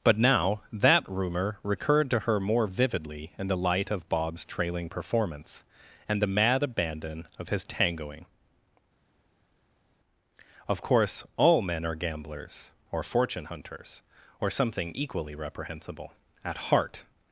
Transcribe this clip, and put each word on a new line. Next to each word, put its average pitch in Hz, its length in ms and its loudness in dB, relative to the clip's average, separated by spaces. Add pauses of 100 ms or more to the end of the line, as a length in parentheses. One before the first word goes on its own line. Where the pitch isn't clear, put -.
But 107 140 6
now 107 440 4 (120)
that 127 340 4
rumor 92 560 -2
recurred 143 480 2
to 120 80 2
her 107 200 2
more 107 280 2
vividly 85 720 -2
in 98 100 -4
the 95 100 2
light 90 340 2
of 95 180 -4
Bob's 80 360 -2
trailing 87 440 -4
performance 87 760 -4 (460)
and 104 120 2
the 101 60 4
mad 110 360 4
abandon 80 640 -4 (120)
of - 120 -10
his 101 160 -2
tangoing. 78 600 -2 (2500)
Of 101 120 0
course, - 440 2 (120)
all 151 240 6
men 85 240 -2
are 82 120 -2
gamblers, 78 760 -8 (220)
or 80 100 -2
fortune 120 440 0
hunters, - 560 -12 (380)
or 101 100 2
something 98 440 0
equally 87 400 -4
reprehensible, 78 760 -10 (320)
at 87 140 -6
heart! - 460 0 (280)